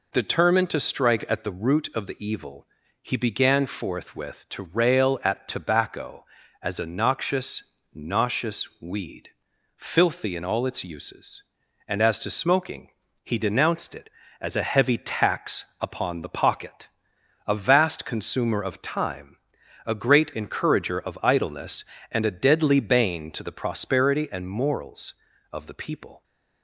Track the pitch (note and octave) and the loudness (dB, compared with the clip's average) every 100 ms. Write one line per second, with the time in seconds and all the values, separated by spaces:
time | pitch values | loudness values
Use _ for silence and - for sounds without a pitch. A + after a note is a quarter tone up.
0 | _ B2+ G#2+ - F3 F#3 F#3 D#3 - - | _ -2 2 4 6 4 2 0 0 2
1 | B2 A2+ - A2 G#2+ F#2 A#2 D3+ - A#2+ | 2 2 0 -2 -2 -2 2 2 0 -4
2 | G2+ - G#2 G#2+ D2 C#2+ _ _ _ _ | -6 -6 -4 -4 -6 -14 _ _ _ _
3 | - A#2+ A#2+ G#2 C3 C#3 C3+ - G#2+ F2 | -6 0 0 2 4 4 0 -4 -4 -4
4 | - D#2+ D2 - - - F2 G2+ A#2+ C3 | -6 -8 -8 -10 -14 -12 -4 2 4 4
5 | C3 C3+ F#2+ F#2+ - G2+ - A2 A2 - | 2 2 0 -2 -6 -6 0 2 0 -6
6 | C2 - _ - - _ F#2 F#2 E2 F2+ | -10 -14 _ -20 -20 _ -6 -4 -6 0
7 | A#2 C3 - C#3 B2+ - - _ _ - | 0 0 -2 -4 -4 -6 -8 _ _ -12
8 | D#2 G2+ A#2+ - A2+ - - _ F2 G2+ | -2 0 0 -2 -4 -4 -6 _ -6 -6
9 | D#2+ C2+ - _ _ _ _ _ - - | -6 -12 -20 _ _ _ _ _ -2 2
10 | F3 - G#2+ F2 F2+ A2 B2+ - F2+ D2+ | 2 2 -4 -4 -2 0 0 -4 -8 -6
11 | - - - - _ _ _ _ - G2+ | -8 -6 -8 -8 _ _ _ _ -6 2
12 | A2+ G#2+ G#2+ - E3 F#3 - C#2 C2+ _ | 2 2 0 0 2 2 0 -14 -16 _
13 | _ _ - A#2 G#2 A2 D#3 E3 - D2+ | _ _ -4 -2 2 2 2 0 -4 -8
14 | - _ - _ F2+ A2 E2+ C#3 C3 A#2+ | -18 _ -20 _ -4 -2 2 2 2 0
15 | - - G#2+ F#2 - - - _ - - | -2 2 2 2 -4 -6 -8 _ -8 -4
16 | F#2 E2+ E2 - C3 - - _ - _ | -4 -4 -6 2 2 2 -10 _ -20 _
17 | _ _ _ _ - G#2+ G2+ C#3 D#3+ - | _ _ _ _ -4 0 6 6 6 -2
18 | - A2+ - C3 A#2 G#2 F#2+ - - G3+ | -4 -2 0 0 0 0 -2 -8 -8 -4
19 | A#2 C#2 C#2+ _ _ _ _ - - A2 | -4 -4 -14 _ _ _ _ -12 -6 -2
20 | A#2+ D3 D#3 A2+ G2+ - E3+ A2+ - F#2 | 6 6 4 -4 -6 -2 2 2 2 -4
21 | F#2 F2+ A#2 C3+ E2 D2 E2+ - - - | -4 0 2 2 0 -6 -6 -6 -6 -20
22 | - A2+ G#2+ F2 C3 D#3+ D#3 C#3 G#2 B2 | -6 -2 -2 2 2 4 4 2 4 2
23 | G#2 E2+ D#2 - E2+ - F#2+ - - C3 | 2 -2 -8 -8 -10 -6 -4 -2 0 2
24 | C3+ C#3+ D3+ F#2+ F#2 G#2 C#3 A2+ C#2 - | 2 0 -4 -6 -6 -2 -2 -2 -6 -8
25 | - _ _ _ _ D#2 D#2+ - - D3+ | -8 _ _ _ _ -10 -10 -12 -10 -10
26 | - - _ _ _ _ | -12 -20 _ _ _ _